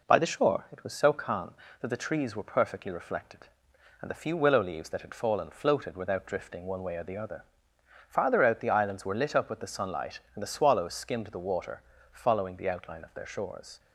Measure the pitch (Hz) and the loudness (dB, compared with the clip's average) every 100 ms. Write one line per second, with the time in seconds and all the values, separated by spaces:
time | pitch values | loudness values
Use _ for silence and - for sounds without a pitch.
0 | - 117 165 - 220 - - - - - | 6 4 4 4 4 4 -4 -14 -12 2
1 | 147 147 - 104 85 - - - 123 120 | 4 4 -2 -4 -4 -14 -20 -10 -6 -4
2 | - 160 127 104 92 - 110 98 98 87 | -2 -2 -2 -6 -2 2 2 0 -6 -8
3 | - 90 - - - _ _ _ _ _ | -6 -8 -8 -20 -20 _ _ _ _ _
4 | - - 156 170 143 131 90 80 78 92 | -10 -6 -4 4 6 6 4 -6 -6 -8
5 | - - 117 104 80 - 147 147 - 87 | -8 -4 0 0 -2 0 2 2 0 -6
6 | 92 95 - 98 - 90 90 95 92 85 | -2 -2 -2 -6 -6 -10 -6 -4 -4 -6
7 | 85 95 110 82 - _ _ _ _ - | -6 -8 -8 -12 -16 _ _ _ _ -20
8 | - - 240 233 123 113 117 104 101 98 | -2 0 2 6 6 4 2 4 2 -2
9 | 98 101 - 143 113 110 - - 95 76 | -4 0 2 0 0 -8 -8 -6 -4 -4
10 | 60 - _ - 101 - 147 110 85 - | -6 -10 _ -10 -10 2 4 4 0 -8
11 | - 120 104 95 90 90 - - _ - | -6 -6 -6 -8 -2 -4 -4 -12 _ -20
12 | - - 127 110 92 92 95 90 - 82 | -20 -2 2 2 0 -4 -4 -4 -8 -14
13 | 80 - - - 95 - - - _ | -12 -14 -10 -6 -6 -8 -16 -20 _